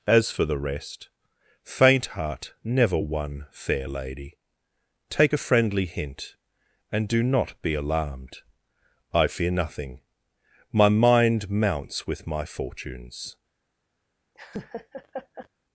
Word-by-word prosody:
As 115 0 +6
for - - 0
the 75 -2 -2
rest, 70 0 -7 0.5
faint 130 -1 +5
heart 75 -5 -6
never 120 +1 +2
won 75 -1 -5
fair 65 -1 -3
lady; 70 +1 -9 0.7
take 150 -1 +4
a 150 - -1
friendly 110 -6 +3
hint, 75 -5 -8 0.6
and 105 0 -1
do 115 +2 +2
not 130 -1 0
be 80 -3 -1
alarmed.' 75 -3 -4 0.7
'I - - +5
fear 85 +1 -2
nothing. 75 -7 -5 0.7
My 105 -1 +7
mind 115 -1 +5
mounts 100 -8 -1
with - - -7
my 75 -1 -4
fortunes. 60 -1 -10
85 Hz, 105 wpm, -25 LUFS, 70-115 Hz, 0.7 s, My